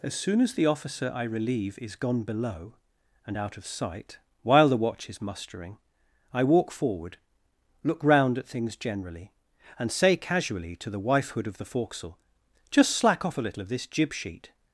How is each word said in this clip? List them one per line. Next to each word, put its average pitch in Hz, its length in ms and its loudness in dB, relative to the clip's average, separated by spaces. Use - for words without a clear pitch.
As 139 120 -6
soon 208 260 2
as 247 120 2
the 165 120 0
officer 143 480 -2
I 123 80 -6
relieve 113 560 -2
is 110 180 -12
gone 123 280 -2
below 107 500 -6
and 104 100 -6
out 104 220 -6
of - 80 -16
sight, - 520 -8
while 143 260 8
the 127 80 4
watch 110 320 -2
is 101 100 -14
mustering, 98 560 -10
I 127 100 0
walk 165 300 4
forward, 92 460 -4
look 156 180 -2
round 139 360 6
at 127 100 -10
things 117 300 -6
generally, 92 560 -8
and 117 140 -2
say 185 240 6
casually 95 600 -4
to - 120 -10
the 101 100 -6
wifehood 120 460 0
of 104 120 -8
the - 80 -10
forecastle: - 520 -6
'Just - 260 4
slack 196 300 2
off 165 120 -4
a 135 40 -2
little 104 200 -4
of 95 60 -8
this 123 180 -4
jib 151 280 0
sheet.' - 380 -12